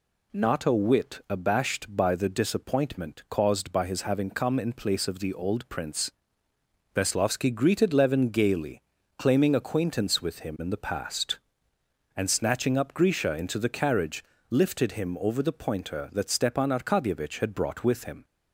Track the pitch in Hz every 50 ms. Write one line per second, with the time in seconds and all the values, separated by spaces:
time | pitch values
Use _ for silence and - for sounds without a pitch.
0 | _ _ _ _ _ _ - 202 214 113 135 147 - 151 123 107 101 110 131 113
1 | 95 _ - - - - 101 92 90 101 101 120 135 - - - - - 101 101
2 | 95 90 90 87 101 95 95 - 110 - - 101 _ - - 131 147 - - -
3 | 85 76 - - - _ - - 104 104 104 101 - - - 92 90 90 95 -
4 | - 104 101 98 98 95 - - 127 123 131 131 101 117 117 - - 107 98 -
5 | - - 92 92 101 95 95 - 90 95 107 123 - _ - - 82 76 76 -
6 | - - _ _ _ _ _ _ _ _ _ _ _ _ _ _ _ _ _ 101
7 | 98 - - 92 95 107 - - - 131 120 107 123 170 196 - 220 190 147 139
8 | 139 131 135 135 131 117 101 113 107 101 95 87 76 71 64 - _ _ _ _
9 | _ _ _ - - 135 127 135 147 147 143 123 - - - 156 165 170 - 127
10 | 104 92 - - - 85 - - - 82 78 - 82 90 104 - - - 90 73
11 | 64 - - - - - - - _ _ _ _ _ _ _ _ _ _ _ _
12 | _ _ _ - 95 95 - - 113 110 127 - - 135 127 135 139 - _ -
13 | 175 190 170 - - 90 76 78 90 87 - 110 110 120 - - 151 147 127 101
14 | 82 78 - - _ _ _ _ _ _ 113 135 190 185 - - 131 101 - 110
15 | 98 90 90 85 92 107 113 131 139 165 156 _ - - 110 92 85 - - 73
16 | 71 80 85 101 98 - - - - 120 - 139 135 139 135 127 - - 202 196
17 | 135 104 85 73 76 76 - - - 110 95 - 85 71 - - - 120 120 -
18 | - - 76 76 - _ _ _ _ _